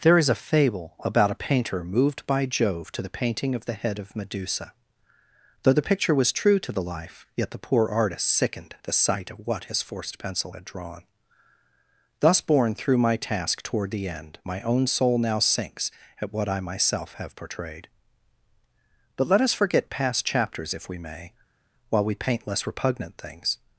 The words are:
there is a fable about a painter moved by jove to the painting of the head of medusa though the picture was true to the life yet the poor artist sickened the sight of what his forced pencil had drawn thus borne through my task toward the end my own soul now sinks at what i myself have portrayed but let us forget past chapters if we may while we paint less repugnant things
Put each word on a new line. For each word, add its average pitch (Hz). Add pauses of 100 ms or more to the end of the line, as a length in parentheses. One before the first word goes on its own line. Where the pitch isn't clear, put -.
there 170
is 147
a 117
fable 107
about 104
a 101
painter 117
moved 120
by 139
jove 98
to -
the 95
painting 127
of 120
the 113
head 104
of 95
medusa 95 (880)
though 135
the 143
picture -
was 135
true 202
to -
the 98
life 85
yet 110
the -
poor 113
artist 107
sickened -
the -
sight 98
of 107
what 110
his -
forced -
pencil 95
had 92
drawn 85 (1200)
thus 175
borne 123
through 131
my 117
task -
toward 101
the 98
end 78
my 92
own 123
soul 123
now 113
sinks - (300)
at 104
what 107
i 95
myself 92
have 82
portrayed 82 (1300)
but 131
let 190
us 254
forget 180
past -
chapters 101
if -
we 90
may 82 (560)
while 104
we 107
paint -
less -
repugnant -
things 80 (200)